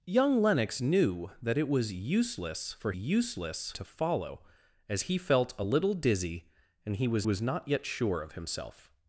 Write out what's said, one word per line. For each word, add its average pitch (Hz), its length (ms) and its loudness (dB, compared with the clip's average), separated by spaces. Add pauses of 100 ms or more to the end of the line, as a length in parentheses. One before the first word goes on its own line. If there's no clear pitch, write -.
Young 254 360 4
Lennox 165 400 2
knew 120 480 2 (120)
that 117 160 0
it 151 100 2
was 123 260 2
useless 101 800 -2
for - 180 -4
useless 98 800 -4
to 98 100 -12
follow, 104 600 -4 (440)
as 101 160 -2
he 185 140 -2
felt 131 400 2
a 101 60 -4
little 156 320 2
dizzy 92 560 0 (360)
and 104 100 -2
he 123 120 0
was 110 200 0
was 101 200 2
not 127 260 -2
yet 139 180 -2
sure 95 360 0
of 78 120 -10
himself. - 580 -10 (180)